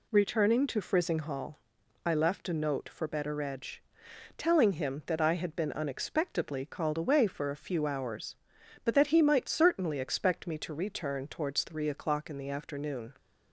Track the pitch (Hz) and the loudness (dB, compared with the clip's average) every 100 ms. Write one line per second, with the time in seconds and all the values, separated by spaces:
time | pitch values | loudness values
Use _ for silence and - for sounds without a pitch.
0 | _ 208 202 226 208 240 277 220 - 180 | _ 2 4 2 4 4 2 -2 2 0
1 | 170 160 151 139 135 147 _ _ _ _ | 2 -2 -2 -6 -6 -12 _ _ _ _
2 | 175 156 160 196 - 160 151 139 - - | -2 2 2 0 -4 -2 0 -2 -6 -8
3 | 156 151 147 147 143 135 - - _ _ | -4 -4 -4 -4 -4 -6 -10 -14 _ _
4 | - - - - 320 339 214 156 143 139 | -20 -20 -20 -6 2 4 4 2 -2 -2
5 | - 160 156 170 170 165 151 - 151 131 | -4 2 2 2 -2 -2 -2 -2 -4 -4
6 | - 311 370 - 147 135 139 - 156 156 | -4 -2 -2 -4 -2 -6 -6 -4 -2 0
7 | 180 302 214 - 143 143 - 175 151 139 | 2 2 2 0 -4 -4 -4 -2 0 -2
8 | 127 110 - - _ _ - - - 277 | -4 -6 -10 -16 _ _ -20 -6 0 4
9 | 294 330 294 294 - - 339 - 180 147 | 6 6 6 4 0 4 4 4 -2 -2
10 | 131 - 185 175 - 156 - 147 202 - | -4 0 0 0 -4 -6 -6 -4 -6 -4
11 | 147 139 135 - 143 - - 156 151 139 | -4 -4 -6 -4 -4 -2 -4 -2 -2 -2
12 | - 147 - 139 139 143 - 143 147 135 | -2 -2 -4 -8 -6 -6 -6 -6 -4 -6
13 | 113 - _ _ _ | -8 -14 _ _ _